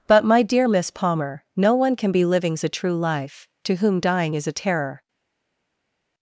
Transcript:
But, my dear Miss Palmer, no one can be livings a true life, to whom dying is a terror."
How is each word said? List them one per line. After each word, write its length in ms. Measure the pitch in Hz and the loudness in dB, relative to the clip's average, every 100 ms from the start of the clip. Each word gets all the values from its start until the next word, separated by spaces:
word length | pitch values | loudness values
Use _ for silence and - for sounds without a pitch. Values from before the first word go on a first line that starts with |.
| - | 6
But, 180 | 214 | 4
my 180 | 214 233 | 6 2
dear 240 | 214 240 254 | 4 2 2
Miss 240 | 190 170 | 0 -2
Palmer, 520 | - 185 165 139 139 _ - | -4 -2 -2 -4 -10 _ 0
no 180 | 196 | 2
one 220 | 247 262 254 | 2 0 0
can 160 | 202 | 0
be 120 | 185 | 0
livings 400 | 175 180 175 160 | 2 0 -2 -4
a 40 | 160 | -4
true 280 | - 180 170 | -4 -4 -2
life, 520 | 165 151 135 - - _ | -2 -4 -8 -16 -20 _
to 120 | - 180 | -6 0
whom 240 | 208 185 | 0 2
dying 340 | 180 180 160 | 0 0 -2
is 140 | 151 151 | -4 -6
a 40 | |
terror." 500 | - 202 170 139 139 _ _ _ _ _ _ _ _ _ _ _ _ | -6 -4 -2 -4 -10 _ _ _ _ _ _ _ _ _ _ _ _